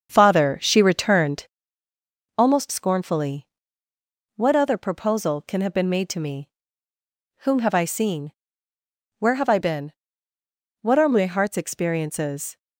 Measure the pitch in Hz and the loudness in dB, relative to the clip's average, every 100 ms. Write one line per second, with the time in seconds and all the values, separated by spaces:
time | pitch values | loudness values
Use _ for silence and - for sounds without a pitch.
0 | _ - 202 175 143 - - 214 190 170 | _ 4 6 6 0 -2 2 4 4 2
1 | - 190 147 143 - _ _ _ _ _ | 2 2 2 -4 -12 _ _ _ _ _
2 | _ _ _ - 247 285 - - 190 185 | _ _ _ 0 2 2 -2 -6 -2 -2
3 | 180 160 143 143 _ _ _ _ _ _ | -2 -4 -4 -8 _ _ _ _ _ _
4 | _ _ _ - 240 294 277 220 - 175 | _ _ _ -2 2 2 0 -2 -4 -4
5 | 214 220 165 147 - 190 190 185 185 180 | -2 -2 -2 -4 -4 -4 -2 -2 -2 -2
6 | 190 175 151 139 143 _ _ _ _ _ | -4 -6 -6 -8 -12 _ _ _ _ _
7 | _ _ _ _ - 269 226 185 170 - | _ _ _ _ -2 0 2 0 -2 -2
8 | 214 160 147 _ _ _ _ _ _ _ | -4 -4 -10 _ _ _ _ _ _ _
9 | _ _ 220 262 262 202 170 151 143 _ | _ _ -2 0 0 0 0 -4 -8 _
10 | _ _ _ _ _ _ _ _ 214 269 | _ _ _ _ _ _ _ _ 0 2
11 | 311 233 185 180 208 - - - 170 165 | 4 2 0 -2 -2 -4 -8 -6 -4 -2
12 | 156 - 147 143 - - _ | -4 -6 -6 -6 -10 -14 _